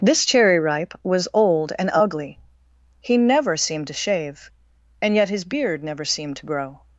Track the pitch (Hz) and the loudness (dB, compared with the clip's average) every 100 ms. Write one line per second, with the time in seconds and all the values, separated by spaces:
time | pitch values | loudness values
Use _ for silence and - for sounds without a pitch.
0 | 196 320 - 254 208 170 156 147 175 - | 4 2 2 4 6 4 2 -2 -6 -8
1 | 190 185 180 214 208 160 156 - 190 - | -2 -2 0 2 4 2 -2 -4 0 2
2 | 208 156 143 - _ _ _ _ _ _ | 2 0 -10 -16 _ _ _ _ _ _
3 | - 240 240 285 254 156 - 156 147 143 | 0 2 4 4 2 -4 -4 -6 -8 -8
4 | - 185 147 143 - _ _ _ _ _ | -4 -4 -4 -14 -20 _ _ _ _ _
5 | 214 208 196 202 180 285 247 156 151 147 | 0 2 2 -2 -4 -4 -2 -4 -6 -8
6 | 151 - 147 139 151 147 135 143 _ | -6 -6 -6 -10 -6 -6 -6 -14 _